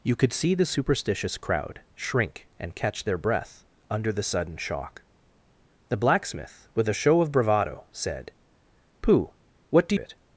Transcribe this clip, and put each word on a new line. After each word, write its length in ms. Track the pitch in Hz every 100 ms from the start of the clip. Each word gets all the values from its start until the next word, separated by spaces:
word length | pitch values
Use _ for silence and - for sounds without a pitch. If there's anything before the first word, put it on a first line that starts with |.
You 120 | 123
could 180 | 120 127
see 220 | - 165
the 100 | 180
superstitious 720 | 175 - 135 135 - 98 92 -
crowd 440 | - 82 - - _
shrink 560 | - - 127 107 - - _
and 160 | 87
catch 280 | - 110 -
their 140 | - 90
breath, 480 | 104 107 - - _ _ _
under 220 | 107 110
the 120 | 101
sudden 340 | 101 90 87 80
shock. 460 | - 73 - - _ _ _ _ _ _ _ _ _
The 80 | 107
blacksmith, 720 | 120 185 - 78 60 - -
with 160 | - 110
a 40 |
show 280 | 104 147 170
of 100 | 160
bravado, 540 | 139 110 107 87 65 -
said: 400 | - 92 67 - _ _ _ _ _ _ _
"Pooh! 320 | - 156 78 _ _ _ _
What 180 | 156 175
do 80 | -
it?" 180 | - - _